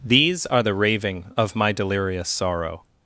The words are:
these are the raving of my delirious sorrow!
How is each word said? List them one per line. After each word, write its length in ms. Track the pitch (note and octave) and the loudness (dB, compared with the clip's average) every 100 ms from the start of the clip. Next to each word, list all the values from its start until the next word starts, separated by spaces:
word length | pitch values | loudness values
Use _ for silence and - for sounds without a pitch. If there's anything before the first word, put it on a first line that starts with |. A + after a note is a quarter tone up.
these 420 | B2 B2+ D#3 F3+ - | 4 4 4 -2 0
are 160 | B2 | 2
the 100 | G#2+ | 2
raving 520 | G2 G#2 A2 G2+ F#2 E2+ - | 2 2 2 -2 -6 -6 -2
of 180 | G#2+ | -2
my 160 | A2 G#2+ | 2 0
delirious 580 | G2+ G2 G2 F#2+ F#2 F2 | 0 0 0 0 -4 -4
sorrow! 540 | - F#2 F2 D#2+ E2 _ _ | -2 -2 -2 -4 -8 _ _